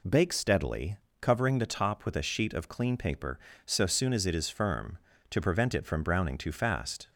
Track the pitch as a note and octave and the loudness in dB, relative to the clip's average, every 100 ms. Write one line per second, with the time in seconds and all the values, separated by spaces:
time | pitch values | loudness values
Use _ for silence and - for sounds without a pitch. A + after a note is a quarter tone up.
0 | F#2+ C3 F3+ - - G2 C2+ A1 D#2 G2+ | 4 4 4 0 4 4 2 -4 -4 -6
1 | _ _ - A#2+ C3 C3+ A2 - G2+ G#2 | _ _ 2 4 4 2 0 0 -2 0
2 | G#2 E2+ - - A2 D#2+ - - B2 B2 | -4 -2 -4 -2 -2 -2 -6 -4 -2 0
3 | - C#2 C#2 C2 - - - - F#2+ - | -2 -4 -6 -8 -14 -20 -6 0 2 2
4 | C3 A#2+ F#2+ E2 D#2 - G#2 B1+ G#1+ - | 2 2 2 0 -2 -2 -2 -2 -6 -14
5 | _ _ _ G#2+ F2+ F2+ B2 E2 - D#2+ | _ _ _ -2 2 2 2 0 -2 -2
6 | D#2 F2 E2+ C2+ F#2 - A#2 D2+ - - | 2 2 0 -2 -6 -2 -2 -2 -6 -10
7 | - | -12